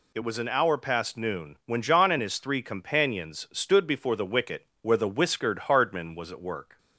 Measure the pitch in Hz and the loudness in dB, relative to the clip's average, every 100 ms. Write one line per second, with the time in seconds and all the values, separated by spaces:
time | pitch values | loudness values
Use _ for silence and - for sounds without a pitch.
0 | _ 110 113 110 117 131 165 143 135 120 | _ -6 -4 -4 -2 2 2 2 2 0
1 | 110 - 113 92 76 71 - 117 113 170 | 0 -4 -4 -4 -8 -16 -4 -4 4 4
2 | 190 156 104 - 131 139 123 98 - 147 | 6 2 -2 -6 -4 -6 -4 -10 -2 0
3 | 143 101 80 76 - - - 196 165 139 | 0 -2 -8 -12 -12 -10 4 4 4 -4
4 | 131 107 95 120 - 78 _ _ 110 113 | 0 -2 0 0 -2 -10 _ _ 2 2
5 | 107 107 175 - 123 95 - 139 110 92 | 2 0 0 0 -2 -2 2 4 4 -2
6 | 82 82 82 90 87 78 - _ _ | -8 -10 -12 -10 -8 -8 -10 _ _